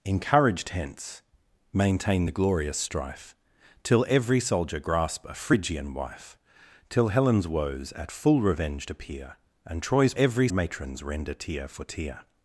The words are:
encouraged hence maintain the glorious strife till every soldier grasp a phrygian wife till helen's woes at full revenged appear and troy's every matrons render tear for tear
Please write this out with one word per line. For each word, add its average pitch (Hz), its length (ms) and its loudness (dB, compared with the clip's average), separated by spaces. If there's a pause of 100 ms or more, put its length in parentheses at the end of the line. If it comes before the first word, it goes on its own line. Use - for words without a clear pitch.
encouraged 98 640 2
hence - 520 -8 (500)
maintain 95 540 2
the 82 80 0
glorious 82 460 0
strife - 580 -8 (480)
till 123 240 4
every 127 320 2
soldier 85 400 -2
grasp 82 480 0
a 78 60 -14
phrygian 76 600 -2
wife - 440 -10 (500)
till 117 220 2
helen's 110 400 4
woes 69 420 -4
at - 180 -10
full 147 300 2
revenged 78 500 0
appear 69 460 -12 (300)
and 82 160 -6
troy's 135 340 4
every 127 360 2
matrons 71 500 -4
render 73 320 -6
tear 69 340 -8
for - 160 -14
tear 73 420 -10 (200)